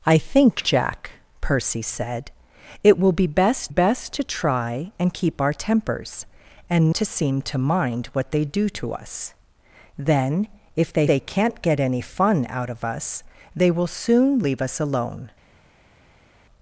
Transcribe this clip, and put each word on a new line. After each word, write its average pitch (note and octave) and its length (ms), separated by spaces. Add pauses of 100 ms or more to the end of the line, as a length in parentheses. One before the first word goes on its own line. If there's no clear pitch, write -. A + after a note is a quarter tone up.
"I D#3+ 120
think, - 460
Jack," - 480 (300)
Percy B2 400
said, A#2+ 500 (520)
"it G#3 140
will F#3+ 140
be F3+ 160
best F#3+ 440
best F3+ 480
to C#4 100
try B2+ 760
and F3 160
keep - 260
our C#3 120
tempers - 760 (420)
and E3 260
to - 100
seem C3+ 380
to - 140
mind C3 560
what C3+ 180
they D3+ 140
do G3+ 240
to A#2 240
us; - 400 (640)
then C#3+ 500 (280)
if E3+ 180
they D3+ 140
they C#3+ 120
can't A3 420
get D#3 180
any B2+ 220
fun F3 480
out B2 200
of A#2 140
us A#2+ 400 (320)
they F3 160
will F3 160
soon B3 580
leave C3+ 200
us C3 180
alone." B2 500 (1300)